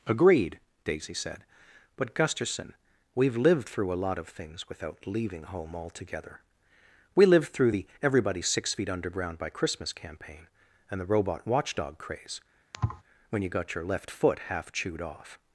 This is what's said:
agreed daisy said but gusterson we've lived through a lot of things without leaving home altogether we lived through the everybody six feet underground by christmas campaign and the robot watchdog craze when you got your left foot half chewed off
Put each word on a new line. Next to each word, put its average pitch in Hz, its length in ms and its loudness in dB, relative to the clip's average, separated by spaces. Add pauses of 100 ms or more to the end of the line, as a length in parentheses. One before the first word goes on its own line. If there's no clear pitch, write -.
agreed 120 520 6 (240)
daisy 78 300 -6
said - 300 -8 (520)
but - 200 -6
gusterson - 580 -2 (400)
we've 123 240 2
lived 139 320 6
through 92 240 -2
a 90 100 -2
lot 95 140 -2
of 82 100 -10
things 82 400 -14
without - 380 -10
leaving 98 380 -4
home 85 320 -10
altogether 82 680 -10 (720)
we 196 140 8
lived 170 220 6
through 120 240 4
the 98 140 -2 (160)
everybody 101 400 2
six - 320 -2
feet 98 140 -4
underground 90 500 -6
by 80 120 -6
christmas - 420 -4
campaign 80 560 -16 (420)
and 95 120 -6
the 90 100 -2
robot 95 340 0
watchdog 110 520 -2
craze - 420 -12 (880)
when 104 140 -2
you 90 80 -4
got 87 240 -4
your 82 100 -6
left 92 260 -4
foot 120 280 2 (100)
half 87 240 -6
chewed 85 300 -6
off - 360 -12 (160)